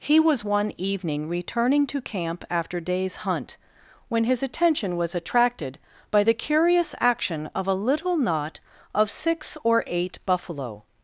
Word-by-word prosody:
"He 305 +2 +6
was 315 -7 +3
one 205 0 0
evening 175 -6 -2
returning 235 +11 +2
to 280 0 -3
camp 175 -7 -4
after 175 +1 -2
day's 180 +2 -2
hunt, - - -3 0.5
when 230 -2 +2
his 250 +1 +1
attention 270 - +1
was 170 0 -1
attracted 180 - +1 0.3
by 210 -1 +5
the 225 +2 +5
curious 325 +8 +3
action 165 -11 +1
of 190 - -3
a 195 - +3
little 290 - 0
knot 160 - -1 0.3
of 215 0 +3
six 325 +1 -1
or 230 0 +3
eight 175 +1 -3
buffalo. 140 - -3
205 Hz, 150 wpm, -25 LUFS, 175-260 Hz, 0.5 s, He